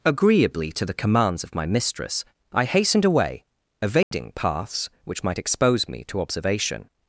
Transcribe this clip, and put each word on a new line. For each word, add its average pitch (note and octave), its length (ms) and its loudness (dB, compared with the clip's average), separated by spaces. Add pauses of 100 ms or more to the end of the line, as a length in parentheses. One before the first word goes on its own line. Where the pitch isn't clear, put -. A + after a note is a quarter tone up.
Agreeably D3 680 4
to - 140 -4
the F#2 100 -6
commands G#2+ 480 2
of - 100 -14
my D#2+ 140 -2
mistress, - 580 -2 (260)
I B2 140 0
hastened G3+ 400 2
away, A2 380 2 (400)
evading G2+ 500 -2
paths - 560 -4 (140)
which - 200 -8
might F#2 160 -2
expose B2 520 0
me A#1+ 180 -10
to G2 140 -4
observation. E2+ 680 -4 (180)